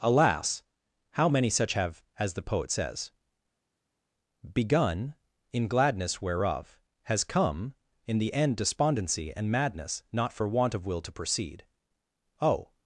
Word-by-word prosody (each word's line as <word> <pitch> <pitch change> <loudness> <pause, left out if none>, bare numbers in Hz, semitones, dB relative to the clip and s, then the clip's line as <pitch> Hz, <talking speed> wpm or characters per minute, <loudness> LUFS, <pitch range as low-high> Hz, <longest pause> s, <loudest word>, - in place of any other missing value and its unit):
Alas! 130 +8 +5 0.5
how 160 +4 +4
many 130 -5 +3
such 110 +1 +3
have, 90 -5 -2 0.2
as 100 -4 -1
the - - -6
poet - - -3
says, - - -2 1.4
Begun 115 - +2 0.4
in 120 -1 0
gladness; 115 -8 +2
Whereof 90 -3 -2 0.2
has - - +2
come 95 - 0 0.3
in 110 -1 0
the 110 0 0
end 140 -4 +2
despondency 105 - +1
and 105 0 -3
madness 135 +5 -1
not 115 +1 -1
for 110 -2 -2
want 125 +1 +2
of 95 -3 -4
will 90 -3 -3
to - - -10
proceed, - - -3 0.7
(oh - - +2
110 Hz, 135 wpm, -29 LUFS, 95-130 Hz, 1.4 s, Alas